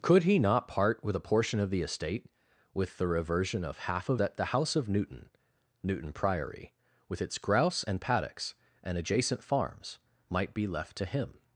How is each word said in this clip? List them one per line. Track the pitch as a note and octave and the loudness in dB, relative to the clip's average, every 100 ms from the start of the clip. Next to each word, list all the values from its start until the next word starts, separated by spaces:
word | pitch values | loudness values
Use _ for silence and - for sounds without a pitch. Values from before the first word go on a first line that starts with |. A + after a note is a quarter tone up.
Could | - F#3 | 6 6
he | E3+ G3+ | 6 4
not | G2 B2 - | 6 4 2
part | - G#2 A2+ | 2 2 2
with | G#2+ | -2
a | F#2 | -4
portion | - G#2+ A2+ A2 | 2 2 2 0
of | G2+ | 0
the | F#2+ | 0
estate, | D2+ - D2+ G2 - _ _ _ _ | -2 -4 -4 -6 -8 _ _ _ _
with | F#2+ F#2 - | -4 -4 -2
the | F#2 | 0
reversion | E2 E2 E2+ F#2 G2+ | 0 0 0 0 -2
of | E2 - | -4 -6
half | - F2+ - | -4 -4 -2
of | |
that | B2 G2+ - | 0 0 -2
the | |
house | F#2 B2+ D3+ | -2 0 0
of | D#3+ A2 | -2 2
Newton, | G2+ - B1 - _ _ _ _ _ | 0 0 -8 -18 _ _ _ _ _
Newton | F#2 F#2+ D2+ | -4 -4 -6
Priory, | - G2 F2+ C2 - - _ _ _ _ | -2 0 0 -4 -10 -18 _ _ _ _
with | F#2+ | -6
its | F#2 - | -4 -4
grouse | - G#2+ E3+ - | 2 4 4 0
and | - F#2+ | -4 -4
paddocks | - A#2+ - - - - _ _ | 0 0 0 -8 -12 -12 _ _
and | F#2 F2 | -4 -4
adjacent | E2+ G#2 - B2 | 0 0 0 -4
farms, | - C#3 F#2+ - - - _ _ _ | -2 -2 -2 -6 -18 -20 _ _ _
might | F#2 G2 | -2 -2
be | A2 G#2 | -2 -2
left | D#2+ D#2 - | -4 -6 -8
to | |
him? | F#2 C#3 F2+ - _ | -4 -4 -6 -10 _